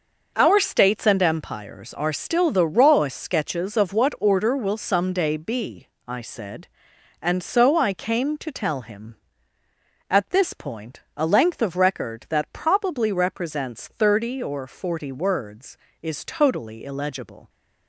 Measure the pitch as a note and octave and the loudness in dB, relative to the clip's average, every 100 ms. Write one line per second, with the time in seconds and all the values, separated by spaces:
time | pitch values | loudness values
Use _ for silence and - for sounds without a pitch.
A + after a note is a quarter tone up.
0 | _ _ _ - C#4 G4+ - - F#3+ G#3+ | _ _ _ 4 6 6 4 4 4 4
1 | G#3+ G3 F3 D#3+ - A2 G#2 F#2 - - | 2 4 4 2 -6 -10 -10 -14 -14 -4
2 | D3+ D3 - E4 F4 F#3+ E3 F3+ C#4 B3+ | -4 -4 -2 0 2 2 2 6 6 6
3 | C#3+ - - E3 - F3 F#3+ A3+ F#3+ G3+ | 2 -4 -2 -2 -2 -4 -2 0 0 2
4 | C4+ - G#3 F#3+ G#3+ C4+ G3+ G#3+ - F3+ | 0 2 2 2 2 0 -2 -4 0 0
5 | F#3 F3+ D#3 D#3 E3 B3+ D#3+ F#2 - _ | 0 0 0 -2 -4 -4 -4 -8 -18 _
6 | - B2 A#2 - G2+ A#2+ - _ _ _ | -10 -10 -8 -10 -10 -10 -14 _ _ _
7 | _ _ E3+ F3+ - A#3+ B3 D#4+ A3 F#3+ | _ _ -4 -4 0 4 4 4 0 -2
8 | - A3+ C#4 D4+ - - F#3 C#3+ - G2+ | -4 -2 -2 -4 -8 -4 -4 -4 -6 -14
9 | A2 A2 _ _ _ _ _ _ _ _ | -14 -18 _ _ _ _ _ _ _ _
10 | _ F#3+ - F#4 F#4 - D3 A2 G#2+ - | _ 2 4 2 2 -2 -8 -8 -12 -18
11 | _ - D#3+ G3+ F4 - G#3 E3+ F#3 - | _ -4 2 4 4 0 -2 4 2 2
12 | A#2+ A2+ - D3+ - - D#4+ G4 F#4+ C#4 | -8 -8 -4 -2 -2 -4 0 0 0 -2
13 | A3 F3+ F3+ - E3 D3 C3 A2+ - _ | -2 0 -2 -2 -6 -4 -6 -8 -16 _
14 | G#3 G#3 A#3 C4+ D#3+ C#3+ C3 - F3+ E3 | 2 2 0 -6 -6 -6 -8 -8 -4 -4
15 | C#3+ C3 F#3+ E3+ G#2 G#2+ - - _ _ | -6 -2 0 0 -4 -14 -20 -20 _ _
16 | D#3+ D3 - - C#4+ F3+ A2 A2 C#3 C#3 | -8 -8 -12 2 2 2 -8 -10 -8 -6
17 | D3 C3+ A#2 F2+ - _ _ _ | -6 -6 -14 -16 -20 _ _ _